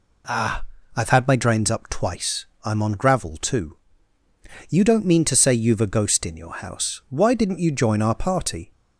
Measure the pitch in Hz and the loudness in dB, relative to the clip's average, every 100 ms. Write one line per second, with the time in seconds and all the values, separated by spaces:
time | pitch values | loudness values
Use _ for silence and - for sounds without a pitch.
0 | _ _ - 123 113 - - - _ - | _ _ -6 -4 -4 -4 -8 -12 _ -6
1 | 113 131 127 131 120 110 104 110 - - | 2 2 4 2 2 2 0 -2 -6 -4
2 | 98 90 - - - _ 110 107 107 101 | -4 -4 -8 -8 -12 _ -4 -2 0 2
3 | 131 131 82 76 - 127 78 - _ _ | 2 2 -2 -8 -4 -4 -4 -14 _ _
4 | _ _ _ _ - - - 175 208 226 | _ _ _ _ -20 -20 -2 2 4 2
5 | 190 165 151 127 139 123 113 107 107 113 | 4 2 4 2 2 2 2 2 0 0
6 | 104 - 90 80 80 - 90 - - - | 0 -2 -4 -10 -14 -12 -12 -8 -8 -8
7 | _ 127 220 254 208 190 170 135 113 107 | _ 0 2 2 0 0 -2 2 2 2
8 | 107 113 - 185 - 85 92 _ _ | 0 0 -2 -2 -4 -8 -14 _ _